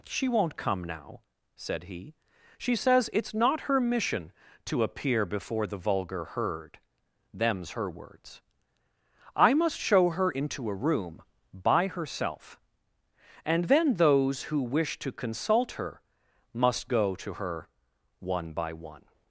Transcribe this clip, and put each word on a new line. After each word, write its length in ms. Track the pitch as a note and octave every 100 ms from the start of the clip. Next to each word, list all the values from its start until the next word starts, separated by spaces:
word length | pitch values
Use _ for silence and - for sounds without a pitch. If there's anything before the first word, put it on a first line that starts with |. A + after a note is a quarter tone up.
"She 220 | - - C4
won't 300 | A#3 E3+ -
come 260 | B2 F#2
now," 380 | E2+ D#2+ C#2+ - _ _ _
said 280 | _ - E2+
he. 320 | F2 F2+ A#2 - _ _ - _
"She 180 | -
says 360 | A#3+ B3+ B3+ -
it's 220 | - -
not 340 | G#3+ A#3+ D4+ -
her 100 | C4+
mission 540 | A#3+ A#3+ - G#2 E2 _ - -
to 160 | - C#3
appear 460 | A2 - C#3 A#2 G2
before 400 | G#2 - A2 G#2
the 100 | F#2+
'vulgar 480 | G2 G2 F#2 F#2
herd' 540 | E2 - G#2+ D#2+ D#2 - _ _ _ _ _
(them's 400 | F#2+ A#2 G2 E2+
her 160 | - G2
words). 540 | E2 E2 - - - _ _ _ _ _ _ _ _ -
I 180 | - G3
must 240 | C#4+ E4+ -
show 320 | - G3 F3+
her 220 | E3 F#3
into 400 | C3+ C#3+ - A2+
a 40 |
room 460 | G2 C3+ C#3 F2 D#2 - _ _
by 340 | F#2+ A2 C#3+ F#3+
herself, 720 | F3+ D#3 - F#2+ D2 - - _ _ _ _ _ _ - -
and 200 | - E3
then 280 | F3 C#4+ E4
those 520 | F3 D#3+ C#3 C3+ C#3
who 180 | - D3+
wish 340 | B2 C#3+ D#3 -
to 120 | C#3
consult 640 | - A#2 A2 - A3 B3
her 280 | - F2 - _ _ _ _ _
must 360 | A#2+ B2+ A#2+ -
go 260 | A#2+ G2+ F#2
to 160 | -
her 360 | F2 F#2+ E2 - _ _ _ _ _
one 360 | F2+ F2+ E2
by 200 | E2 E2
one." 320 | D#2+ D#2+ D2+ _ _ _